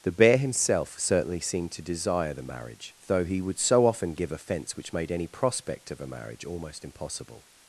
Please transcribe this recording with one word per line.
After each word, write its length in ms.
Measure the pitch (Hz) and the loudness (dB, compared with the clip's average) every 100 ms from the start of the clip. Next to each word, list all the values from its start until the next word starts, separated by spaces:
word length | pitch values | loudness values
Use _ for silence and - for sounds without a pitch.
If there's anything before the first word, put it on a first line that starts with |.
The 80 | 95 | -2
bear 260 | 85 113 131 | 8 8 8
himself 600 | 139 120 - 95 73 - | 2 0 2 2 0 -6
certainly 420 | - 92 71 87 | 2 2 2 -4
seemed 320 | - 92 85 | -2 -4 -4
to 80 | - | -8
desire 500 | 80 85 95 87 78 | -8 -4 0 0 -2
the 80 | 67 | -6
marriage, 540 | 65 64 58 53 - - - | -10 -10 -12 -14 -18 -18 0
though 180 | 95 | 0
he 180 | 87 95 | 2 -2
would 160 | 92 92 | -2 -2
so 280 | - 123 120 | 6 8 6
often 280 | 110 90 | 4 -4
give 180 | 80 85 | -2 -4
offence 420 | 78 - 85 - | -6 -4 -6 -4
which 200 | - - | -10 -6
made 180 | 85 82 | -4 -2
any 140 | 87 85 | -2 -4
prospect 640 | - 127 - - - - | 0 -2 0 -8 -10 -10
of 100 | 71 | -10
a 60 | 69 | -10
marriage 400 | 62 55 57 - | -10 -12 -12 -10
almost 400 | 87 78 76 73 | -8 -10 -12 -16
impossible. 600 | - - - - 113 - _ | -12 -10 -10 -12 -18 -20 _